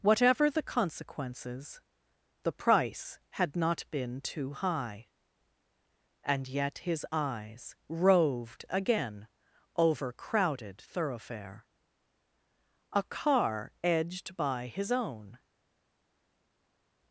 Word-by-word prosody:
Whatever 245 +7 +7
the 305 +1 0
consequences, 135 - -4 0.6
the - - 0
price - - +2
had 145 - 0
not 170 -1 +1
been 130 -3 -3
too 140 0 -4
high, 135 - -3 1.1
and 135 -2 0
yet 140 +1 -2
his 165 -3 -2
eyes 120 -7 -4
roved 160 -9 +4
again 150 - 0 0.5
over 155 -6 +3
crowded 145 - 0
thoroughfare. 115 - -6 1.3
A 200 - +3
car 215 - +1
edged 175 +2 0
by 130 -5 -1
his 200 - -4
own. 125 - -2
145 Hz, 90 wpm, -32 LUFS, 125-180 Hz, 1.3 s, Whatever